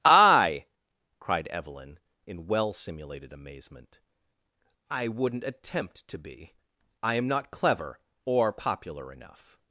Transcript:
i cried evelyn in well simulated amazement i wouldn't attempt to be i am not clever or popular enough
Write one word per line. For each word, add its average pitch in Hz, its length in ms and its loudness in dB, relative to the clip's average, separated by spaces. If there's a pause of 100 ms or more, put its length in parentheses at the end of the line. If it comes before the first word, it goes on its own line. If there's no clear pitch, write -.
i 156 600 8 (540)
cried 82 300 -2
evelyn 71 500 -12 (260)
in 85 220 -12
well 107 260 0
simulated 73 580 -12
amazement 69 680 -18 (880)
i 127 180 -4
wouldn't 120 360 -2
attempt - 640 -8
to - 100 -12
be 76 380 -16 (480)
i 113 100 0
am 120 140 0
not 139 240 -4
clever 82 480 -2 (260)
or 123 260 2
popular 76 640 -6
enough - 460 -20 (100)